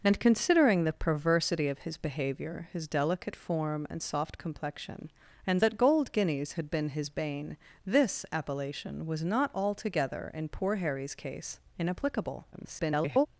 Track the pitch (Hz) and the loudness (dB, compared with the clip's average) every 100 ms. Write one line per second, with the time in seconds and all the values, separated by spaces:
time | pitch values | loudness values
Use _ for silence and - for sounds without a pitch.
0 | 202 202 240 226 - 339 277 185 160 - | 4 6 6 4 6 6 8 6 2 2
1 | - 151 160 165 - 160 143 139 170 156 | 0 2 4 4 4 0 0 -2 -8 -6
2 | 151 135 135 135 156 165 170 170 156 147 | -6 -2 -4 -2 -6 -8 -8 -8 -2 0
3 | 147 180 - - - 165 156 151 151 165 | 0 0 -4 -10 -4 -2 0 -2 -4 -8
4 | - 147 156 - 170 147 147 - - - | -4 -4 -4 -6 -8 -6 -6 -6 -12 -12
5 | 160 _ - - - 185 220 214 254 311 | -14 _ -20 -10 0 4 4 6 4 6
6 | 262 214 185 139 147 - 147 156 151 143 | 2 2 2 0 -4 -6 -4 -2 -2 -4
7 | 143 160 156 143 151 156 - - 190 247 | -4 -4 -4 -4 -8 -12 -18 -14 2 2
8 | 247 - - 160 147 143 139 - - 143 | 2 -2 -6 -6 -4 -4 -4 -6 -8 -6
9 | 160 156 165 226 285 190 202 208 214 170 | -4 -2 0 0 0 0 -2 -2 -2 0
10 | 135 - - 156 156 - 190 208 170 135 | -2 -4 -8 -8 -8 -2 -2 0 -2 -2
11 | 139 - 139 139 - - - - 170 180 | -6 -8 -8 -8 -10 -14 -16 -4 -2 0
12 | 285 240 175 135 - - - - 156 151 | -2 -2 -4 -8 -12 -16 -14 -4 0 0
13 | 165 254 294 | 2 2 2